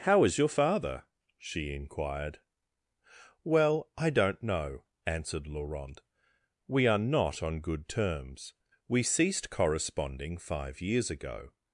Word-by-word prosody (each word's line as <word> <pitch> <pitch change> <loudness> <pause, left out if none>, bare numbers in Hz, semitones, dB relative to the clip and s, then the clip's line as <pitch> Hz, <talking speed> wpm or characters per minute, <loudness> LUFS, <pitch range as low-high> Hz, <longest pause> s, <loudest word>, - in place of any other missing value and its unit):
"How 195 +1 +8
is - - +4
your 150 +1 +6
father?" 145 -1 +1 0.3
she 75 -3 -5
inquired. 70 +1 -6 1.0
"Well, 155 -1 +4
I 160 +1 +2
don't 100 -10 +3
know," 80 - -3 0.2
answered 80 -1 -3
Laurent. 75 -2 -8 0.7
"We 130 -1 +4
are 110 -2 +6
not 120 - +1
on 80 0 -3
good 80 -1 -5
terms; 75 - -4 0.3
we 125 +1 +3
ceased 175 +9 +3
corresponding 75 +1 -1
five 70 -3 -7
years 110 +4 +1
ago." 80 -5 -9
85 Hz, 125 wpm, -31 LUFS, -, 1.0 s, How